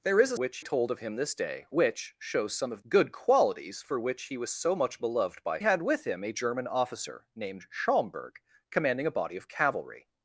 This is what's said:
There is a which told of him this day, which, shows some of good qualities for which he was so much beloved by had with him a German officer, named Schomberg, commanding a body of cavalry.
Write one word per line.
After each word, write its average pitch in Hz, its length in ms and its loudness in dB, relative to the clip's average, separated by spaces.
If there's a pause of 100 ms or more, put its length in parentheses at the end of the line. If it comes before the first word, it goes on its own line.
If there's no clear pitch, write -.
There 196 180 6
is 170 100 6
a 170 60 -2
which 127 260 -2
told 120 300 0
of 113 80 -2
him 110 180 -6
this 143 180 -2
day, 78 360 -4
which, 135 480 0
shows 107 360 -2
some 123 200 -4
of 101 140 -12
good 180 220 6
qualities 104 720 2
for 131 180 -4
which 127 260 -2
he 131 120 -8
was 120 160 -4
so 175 220 0
much 135 260 -2
beloved 113 420 0
by 80 160 -2
had 190 240 2
with 285 220 0
him 92 180 -2
a 107 100 -4
German 123 340 -2
officer, - 680 -4
named 98 340 -8
Schomberg, 104 680 0 (340)
commanding 139 340 0
a 160 60 2
body 85 260 -2
of - 120 -12
cavalry. 65 580 -2 (180)